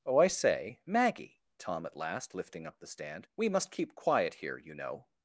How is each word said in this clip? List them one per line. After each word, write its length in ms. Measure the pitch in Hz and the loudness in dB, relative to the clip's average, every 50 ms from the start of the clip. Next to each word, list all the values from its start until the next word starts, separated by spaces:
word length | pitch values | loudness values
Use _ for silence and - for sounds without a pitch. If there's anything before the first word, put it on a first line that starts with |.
| _ | _
"Oh, 140 | 135 127 | 6 8
I 80 | 139 170 | 8 8
say, 540 | 185 - - - 113 78 64 73 107 127 _ _ | 8 6 2 2 2 2 2 -4 -10 -12 _ _
Maggie," 600 | 160 202 233 254 233 - - - - _ _ _ _ _ _ | 0 2 4 4 2 0 -2 -14 -16 _ _ _ _ _ _
Tom 240 | - - 87 80 82 | -6 -6 -4 -4 -6
at 100 | 78 - | -8 -8
last, 400 | 76 78 80 92 123 - - - | -6 -4 -4 -4 -6 -8 -8 -8
lifting 320 | 92 90 - - 85 80 | -8 -8 -8 -10 -12 -12
up 140 | 78 - _ | -12 -12 _
the 80 | - - | -18 -16
stand, 400 | - - 78 73 76 92 - _ _ | -12 -12 -10 -10 -10 -12 -14 _ _
"we 120 | - 226 220 | -2 -2 0
must 220 | 185 190 - - | 0 0 -2 -2
keep 240 | - - 165 - - | -4 -4 -4 -4 -6
quiet 400 | - - 165 147 117 90 78 - | -2 2 4 4 4 4 2 -2
here, 240 | - - 71 64 65 | -6 -8 -8 -8 -8
you 160 | 76 80 78 | -12 -16 -12
know. 320 | 73 69 64 69 73 - _ _ _ | -10 -8 -8 -8 -10 -14 _ _ _